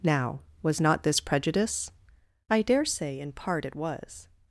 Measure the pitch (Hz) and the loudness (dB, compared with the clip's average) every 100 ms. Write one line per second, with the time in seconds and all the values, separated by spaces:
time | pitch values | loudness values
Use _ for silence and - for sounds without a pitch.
0 | 165 143 123 139 - - 156 151 156 156 | 2 2 0 -6 -14 -4 -2 2 4 4
1 | 156 147 - 143 160 190 220 - - - | 2 0 0 0 2 0 0 -2 -8 -14
2 | - - _ _ _ 220 214 262 302 - | -20 -20 _ _ _ 0 4 2 2 -2
3 | 147 135 143 - - 165 135 147 160 139 | -4 -6 -10 -8 -4 -2 -4 -6 -6 -6
4 | - - - _ _ | -10 -18 -20 _ _